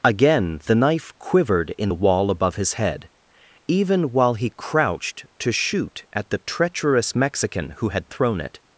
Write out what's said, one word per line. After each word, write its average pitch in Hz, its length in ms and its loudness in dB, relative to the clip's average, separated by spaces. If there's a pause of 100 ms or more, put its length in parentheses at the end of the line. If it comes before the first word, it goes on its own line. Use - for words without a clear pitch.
Again 107 600 2
the 113 100 4
knife 151 440 0
quivered 104 520 0
in 104 180 -2
the 92 80 0
wall 95 360 2
above 92 260 0
his 98 180 -4
head 82 360 -4 (580)
even 180 420 2
while 123 240 2
he 110 140 -2
crouched - 800 -2 (120)
to 120 140 -2
shoot - 640 -4
at - 160 -6
the 104 80 -2
treacherous 151 760 0
Mexican 107 640 -2
who 107 140 -2
had 98 180 -4
thrown 117 320 -2
it. - 200 -10 (160)